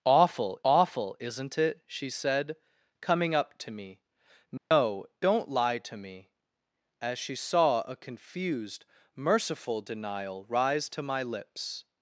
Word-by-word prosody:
"Awful 485 0 +6
awful, 180 0 +4
isn't 130 +3 -7
it?" 160 0 +1
she 135 - -7
said, 140 +4 -1 0.4
coming 170 -1 +2
up 145 -1 0
to - - -9
me. 100 -3 -13 0.5
"No, 100 -3 +2
don't 205 +5 +3
lie 120 -2 +1
to 115 - -12
me," 95 -2 -15 0.7
as 120 +1 -4
she 135 - -5
saw 160 -4 +4
a 130 - -10
confused, 125 - -7 0.3
merciful 155 - 0
denial 100 -3 -7
rise 135 +5 +1
to 155 - -7
my 135 -1 -2
lips. 120 -2 -7
130 Hz, 130 wpm, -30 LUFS, 110-155 Hz, 0.7 s, Awful